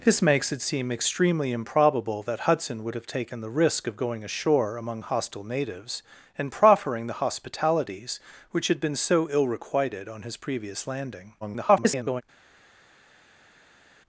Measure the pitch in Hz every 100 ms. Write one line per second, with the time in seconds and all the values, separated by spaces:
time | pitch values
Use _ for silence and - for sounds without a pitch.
0 | - - 165 143 - 135 - 139 123 120
1 | - - 175 165 135 120 113 156 151 135
2 | 107 104 107 117 - 110 - 110 113 117
3 | - 135 117 120 110 131 160 - 117 107
4 | 120 113 104 - 165 147 107 117 117 113
5 | - 120 - 104 101 131 127 90 113 -
6 | _ - - - 139 - 214 202 147 117
7 | 117 - 127 - - - 160 165 117 95
8 | 127 - - - - 170 - 151 156 143
9 | - 170 160 143 135 113 - 139 135 101
10 | 98 110 113 - - 131 104 98 - 131
11 | 135 98 101 _ 107 110 - 190 117 131
12 | 120 127 - _ _ _ _ _ _ _
13 | _ _ _ _ _ _ _ _ _ _